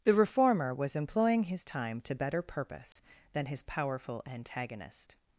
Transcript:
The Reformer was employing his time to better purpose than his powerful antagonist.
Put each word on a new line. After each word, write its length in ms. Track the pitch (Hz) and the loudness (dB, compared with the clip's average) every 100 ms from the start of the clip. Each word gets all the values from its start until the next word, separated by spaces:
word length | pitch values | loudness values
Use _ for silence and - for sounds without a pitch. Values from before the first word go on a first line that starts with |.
The 120 | - | 6
Reformer 580 | 208 208 - 262 208 131 | 6 6 6 6 6 0
was 220 | 131 139 | 0 -2
employing 480 | 151 147 220 226 233 | 0 0 2 4 4
his 200 | 180 180 | 0 -4
time 380 | - 143 117 113 | -4 -4 -4 -6
to 140 | - | -6
better 280 | 131 139 165 | -4 -2 -2
purpose 600 | 175 - - 139 - - _ - _ | -4 -8 -8 -10 -12 -14 _ -20 _
than 140 | 147 135 | -6 -4
his 160 | 139 | -6
powerful 580 | - - 143 131 - 117 - | -6 -4 -2 -4 -6 -8 -8
antagonist. 920 | 123 117 - 123 110 78 - - - _ | -10 -8 -6 -8 -10 -10 -10 -10 -14 _